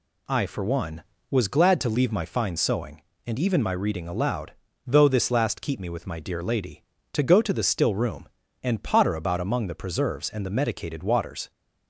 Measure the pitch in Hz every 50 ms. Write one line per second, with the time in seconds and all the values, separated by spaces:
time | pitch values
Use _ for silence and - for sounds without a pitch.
0 | _ _ _ _ _ - 135 123 101 - - - 98 101 135 135 92 80 80 82
1 | - _ _ _ _ _ 139 131 110 98 - 143 170 190 185 139 - 120 110 123
2 | 127 113 110 92 82 - - 127 113 98 87 85 - - 120 90 73 76 - -
3 | _ _ _ _ _ 120 113 123 165 196 185 156 113 98 90 90 98 107 98 90
4 | 82 85 87 104 139 143 95 78 76 - - _ _ _ _ _ _ 120 120 147
5 | 147 143 131 123 - - 123 117 113 104 - - - - 135 110 95 87 85 82
6 | - 92 85 82 80 92 90 85 85 101 120 107 87 80 76 - _ _ _ _
7 | _ _ - - 135 123 170 214 220 - 156 117 101 - - - 147 120 98 101
8 | 120 113 80 71 71 - _ _ _ _ _ _ - 127 117 104 - - - 226
9 | 196 110 85 78 80 95 90 87 90 95 120 123 110 90 85 - - 92 85 110
10 | 143 107 76 69 - - - 107 98 92 98 123 143 127 101 - - 82 80 80
11 | 87 101 120 117 85 71 69 - - - _ _ _ _ _ _ _